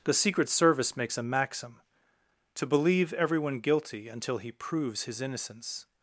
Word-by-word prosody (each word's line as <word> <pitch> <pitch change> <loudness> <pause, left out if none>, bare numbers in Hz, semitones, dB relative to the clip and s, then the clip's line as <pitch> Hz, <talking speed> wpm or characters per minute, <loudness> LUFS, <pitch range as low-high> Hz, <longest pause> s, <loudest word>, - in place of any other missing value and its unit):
The 145 - +2
Secret 205 -3 +4
Service 160 -8 +4
makes 120 -2 -2
a 120 - -4
maxim 120 -2 -3 0.7
to - - -3
believe 170 +4 +3
everyone 155 -5 0
guilty 125 -5 -1
until 120 +2 -5
he 115 0 -11
proves 125 -4 -4
his 120 -1 -8
innocence." 120 -3 -7
130 Hz, 150 wpm, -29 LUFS, 120-155 Hz, 0.7 s, Secret